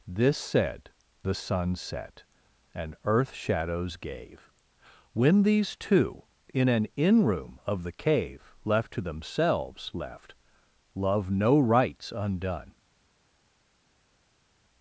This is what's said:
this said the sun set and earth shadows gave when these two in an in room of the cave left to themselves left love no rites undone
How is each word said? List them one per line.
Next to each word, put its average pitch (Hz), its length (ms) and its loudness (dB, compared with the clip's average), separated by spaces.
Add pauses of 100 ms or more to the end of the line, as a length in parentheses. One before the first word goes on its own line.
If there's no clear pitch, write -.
this 117 300 2
said - 520 -2 (320)
the 95 140 -2
sun 90 400 -2
set - 480 -12 (500)
and 80 220 -8 (100)
earth 113 300 0
shadows 85 640 -2
gave 67 520 -12 (640)
when 165 300 4
these 214 320 2
two - 480 2 (280)
in 131 180 2
an 110 260 2
in 202 280 4
room 73 440 -2
of 98 160 -2
the 87 80 -6
cave 87 640 -2 (100)
left 107 280 0
to - 80 -4
themselves 85 920 -4
left - 400 -10 (600)
love 98 340 0
no 104 300 4
rites 117 520 0
undone 92 640 -4 (2000)